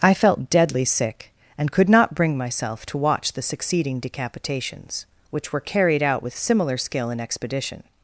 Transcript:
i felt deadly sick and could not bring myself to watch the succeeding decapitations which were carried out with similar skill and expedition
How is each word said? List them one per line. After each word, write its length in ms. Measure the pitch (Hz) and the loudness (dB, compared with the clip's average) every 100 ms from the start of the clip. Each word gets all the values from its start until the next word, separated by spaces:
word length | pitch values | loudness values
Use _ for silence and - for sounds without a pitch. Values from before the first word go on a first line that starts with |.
i 100 | 190 | 4
felt 340 | 190 220 - 131 | 6 4 4 2
deadly 340 | 170 160 131 | 4 4 2
sick 480 | 127 - 113 - - _ _ - | -2 -2 -2 -4 -20 _ _ -4
and 140 | 147 | 0
could 160 | - 190 | 2 6
not 280 | 226 220 | 6 4
bring 200 | 147 165 | 2 0
myself 500 | 139 123 - 117 110 - | 0 -4 -4 -6 -6 -8
to 100 | 143 | -2
watch 360 | 147 139 - | 0 0 -2
the 100 | - | -6
succeeding 580 | - 147 - 175 139 127 | -8 -6 -2 -2 0 -4
decapitations 1040 | 123 - 123 - - 139 - - - - - _ _ | -6 -6 -8 -8 -6 -6 -6 -12 -12 -12 -12 _ _
which 240 | 151 - | -8 -4
were 60 | 147 | -6
carried 420 | - 202 180 147 | -2 2 4 4
out 220 | 143 131 | 2 0
with 160 | 120 - | -4 -8
similar 400 | - 226 156 127 | 0 2 2 -2
skill 320 | - 139 117 | -4 -4 -4
and 100 | 117 | -6
expedition 640 | 117 - 117 135 - - - _ | -6 -6 -4 -4 -6 -12 -18 _